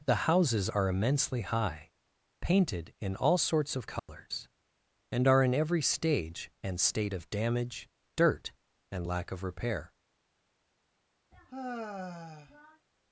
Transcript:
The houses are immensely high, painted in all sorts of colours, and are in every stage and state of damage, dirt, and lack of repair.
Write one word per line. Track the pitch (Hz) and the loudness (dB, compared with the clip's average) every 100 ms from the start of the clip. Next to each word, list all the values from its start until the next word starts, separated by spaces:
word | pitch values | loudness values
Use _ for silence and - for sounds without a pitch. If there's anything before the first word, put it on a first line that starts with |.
| - | 2
The | |
houses | 110 - 180 156 113 | 2 4 4 4 2
are | 95 104 95 | 2 2 2
immensely | 92 113 143 - 123 | 2 2 2 0 -2
high, | 98 113 104 76 - _ _ _ _ _ | 0 0 0 -4 -16 _ _ _ _ _
painted | - 190 180 87 - _ | 2 4 4 0 -6 _
in | 98 95 | -4 0
all | 131 175 | 2 2
sorts | - 156 143 | 2 0 0
of | 135 - | -4 -6
colours, | - - - - - - _ _ _ _ _ _ | -8 -10 -18 -12 -12 -12 _ _ _ _ _ _
and | 120 131 | 2 4
are | 135 | 6
in | 127 127 | 6 2
every | 156 170 | 2 0
stage | - - 160 127 82 85 - _ | 0 0 0 0 -2 -8 -14 _
and | 98 90 | -6 0
state | - - 104 | 0 0 -2
of | 92 - | -4 -4
damage, | 104 117 120 120 - - _ _ - | -2 0 0 -2 -8 -16 _ _ 2
dirt, | 165 - - - _ _ _ | 2 2 -8 -16 _ _ _
and | 95 87 | -6 -2
lack | 90 87 | -4 -4
of | 90 | -6
repair. | 92 - 120 90 78 _ _ _ _ _ _ _ _ _ _ _ _ _ _ - _ 262 254 240 214 196 185 175 165 156 143 294 311 320 _ _ _ | -6 -4 -4 -4 -6 _ _ _ _ _ _ _ _ _ _ _ _ _ _ -20 _ -10 -8 -6 -6 -8 -8 -10 -12 -16 -20 -20 -20 _ _ _ _